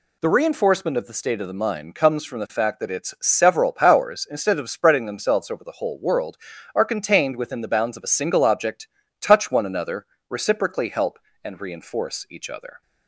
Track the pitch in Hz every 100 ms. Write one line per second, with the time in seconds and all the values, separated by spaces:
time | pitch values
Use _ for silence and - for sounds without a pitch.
0 | _ _ 165 214 311 - 196 185 165 131
1 | 104 110 131 110 92 95 107 80 78 -
2 | 156 156 - 120 104 - 107 - 104 92
3 | - - - - 175 170 95 - 165 120
4 | 67 - - 147 - 165 117 - 165 143
5 | 110 101 - 104 - 117 76 - 95 71
6 | 131 147 80 - - - - - 214 214
7 | 208 196 139 123 120 123 107 110 117 113
8 | - - 147 170 123 107 113 - - _
9 | _ _ - 208 - 123 98 92 82 98
10 | _ _ _ 123 - 214 185 - 120 117
11 | 92 - _ _ 107 90 98 85 - 117
12 | 85 - - 80 - 57 - - _ _